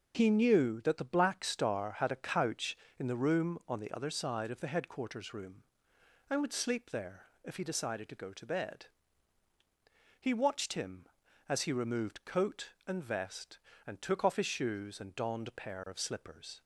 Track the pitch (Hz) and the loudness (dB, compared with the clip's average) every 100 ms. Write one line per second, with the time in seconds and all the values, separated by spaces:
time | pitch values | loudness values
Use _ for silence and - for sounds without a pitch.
0 | _ - 226 214 240 202 123 110 156 156 | _ 4 6 8 8 8 6 2 0 0
1 | 127 175 185 185 - - 120 101 104 - | 2 4 4 4 -6 0 2 2 -2 0
2 | 131 131 - 180 127 - - - - _ | 0 0 0 2 2 0 -6 -8 -16 _
3 | 131 120 139 165 170 170 - 120 104 - | -2 2 4 4 2 -4 -4 -6 -4 -4
4 | 143 - 151 117 110 123 147 165 131 - | -4 -4 -2 -2 -4 -4 -2 -2 -2 -6
5 | 113 117 98 110 95 98 _ _ _ _ | -6 -6 -8 -10 -10 -14 _ _ _ _
6 | _ _ _ 285 285 - - 247 - 120 | _ _ _ -2 0 -2 0 -2 -2 -4
7 | 92 98 - _ 165 175 160 156 131 113 | -4 -10 -20 _ -12 -6 -4 -2 -2 -4
8 | 107 - 98 98 117 175 135 - - _ | -6 -10 -10 -10 -4 -4 -4 -8 -20 _
9 | _ _ _ _ _ _ _ _ _ _ | _ _ _ _ _ _ _ _ _ _
10 | _ _ 262 233 277 - - 180 95 92 | _ _ -2 4 2 2 -4 -4 -4 -8
11 | - _ _ _ - 135 - 123 117 117 | -18 _ _ _ -2 -2 0 0 0 0
12 | 107 - - 180 196 - - _ - 185 | -2 -6 -2 0 0 -2 -14 _ -8 -6
13 | 123 104 95 - - - - - - 101 | -2 -4 -4 -8 -14 -20 -20 -16 -12 -10
14 | - 185 196 - - - 127 104 104 - | -2 2 4 2 -2 0 0 0 -6 -10
15 | 98 92 117 113 110 - - 95 92 92 | -10 -4 -2 -2 -6 -8 -8 -8 -8 -8
16 | - 110 - 80 - - | -6 -6 -8 -16 -16 -16